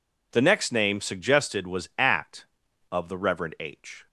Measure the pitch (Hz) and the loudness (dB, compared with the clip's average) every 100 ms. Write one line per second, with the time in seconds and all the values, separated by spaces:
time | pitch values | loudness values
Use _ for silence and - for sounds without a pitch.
0 | _ _ _ 120 147 208 - 120 104 101 | _ _ _ 4 4 4 2 0 2 0
1 | - 95 87 143 - 104 90 92 - - | -6 -6 2 2 2 -6 -4 -6 -6 0
2 | 131 90 - - _ _ _ _ _ 90 | 2 0 -4 -20 _ _ _ _ _ -6
3 | 85 92 98 85 82 - 80 - - - | -6 -2 -2 0 -4 -8 -14 -14 -20 -20
4 | _ | _